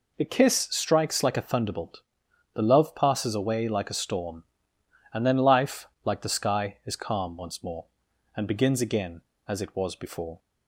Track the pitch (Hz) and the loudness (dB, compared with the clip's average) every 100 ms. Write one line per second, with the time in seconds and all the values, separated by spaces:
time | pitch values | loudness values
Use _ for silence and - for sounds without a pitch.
0 | _ - 151 - 254 - - - - 156 | _ -6 -4 4 4 4 -2 -4 2 2
1 | 156 - 135 120 - 127 107 85 82 - | 2 0 0 0 -2 0 0 -4 -8 -14
2 | _ _ _ _ _ - 110 135 156 - | _ _ _ _ _ -2 6 6 6 2
3 | 139 135 123 104 101 113 113 104 - - | 2 2 -2 -2 -2 -2 -2 -2 -4 -6
4 | - 98 85 82 _ _ _ _ _ _ | -4 -4 -6 -12 _ _ _ _ _ _
5 | _ 110 127 131 135 127 139 - - _ | _ 0 2 4 6 6 4 -6 -16 _
6 | - 101 107 - 107 104 101 - - - | -4 -4 -4 -2 0 -2 -4 -8 -12 -10
7 | - 104 90 85 87 - 90 82 - _ | -4 -4 -4 -8 -12 -10 -10 -10 -12 _
8 | _ _ _ - 104 104 131 127 113 110 | _ _ _ -8 -4 0 2 2 0 -2
9 | 90 85 _ _ - 98 95 - 92 - | -4 -12 _ _ -8 -6 -4 -4 -4 -6
10 | 90 - 82 80 _ _ | -12 -10 -10 -12 _ _